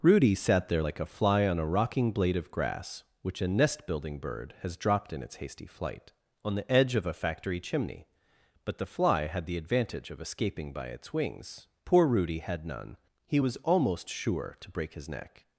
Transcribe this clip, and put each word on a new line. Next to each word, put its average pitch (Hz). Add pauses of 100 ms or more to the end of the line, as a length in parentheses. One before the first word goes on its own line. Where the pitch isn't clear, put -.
Rudy 160
sat 92
there 80
like 76
a 80
fly 101
on 90
a 78
rocking 113
blade 90
of 85
grass, - (200)
which -
a 92
nest 120
building 73
bird 60
has 87
dropped 104
in 69
its -
hasty -
flight, - (320)
on 104
the 101
edge 127
of 92
a 80
factory 87
chimney; 107 (580)
but -
the 98
fly 101
had 82
the 87
advantage 85
of 71
escaping 80
by 65
its -
wings, - (160)
poor 180
Rudy 87
had 82
none, 55 (280)
he 147
was 131
almost 143
sure -
to -
break 80
his 71
neck. 60 (140)